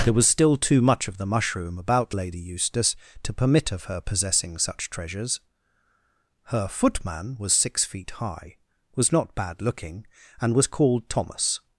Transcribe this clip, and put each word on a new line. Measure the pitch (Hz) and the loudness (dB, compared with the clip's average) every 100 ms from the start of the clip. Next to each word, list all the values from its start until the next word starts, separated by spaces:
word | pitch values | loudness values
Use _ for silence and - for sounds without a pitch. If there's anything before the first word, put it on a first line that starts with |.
There | 123 | 4
was | 113 120 | 4 4
still | - 156 143 | 6 4 4
too | - 139 | 4 6
much | 123 123 - | 6 4 -2
of | 92 | -6
the | 98 | -2
mushroom | 113 - 98 87 87 | 0 0 -4 -6 -6
about | 87 123 117 | 0 0 0
Lady | 98 92 87 | -4 -4 -8
Eustace | 87 87 - 120 113 - - - | -10 -4 -2 0 0 -2 -14 -6
to | - | -6
permit | 107 127 151 - | 0 4 4 2
of | 95 | -8
her | - 90 | -8 -8
possessing | - 98 98 - 87 82 | -4 -2 0 0 -2 -4
such | - - - | -6 -4 -10
treasures. | - 85 98 123 - _ _ _ _ _ _ _ _ _ _ | -8 -8 -6 -6 -6 _ _ _ _ _ _ _ _ _ _
Her | - 117 98 | -4 -4 -2
footman | - 262 - 92 80 104 123 | 2 2 2 -6 -8 -8 -8
was | 101 | 0
six | - 123 - | 0 0 -2
feet | - 98 90 | -4 -6 -12
high, | - 113 82 80 _ _ _ _ - | -6 -6 -8 -14 _ _ _ _ 0
was | 117 | 2
not | 160 120 - | 2 0 -6
bad | 92 85 | -8 -4
looking, | 110 - 80 90 - _ - - | -6 -4 -12 -12 -16 _ -20 -4
and | 120 | 2
was | 117 - | 2 2
called | - 143 123 - | 4 4 4 0
Thomas. | - 87 - - - _ | -4 -4 -4 -4 -4 _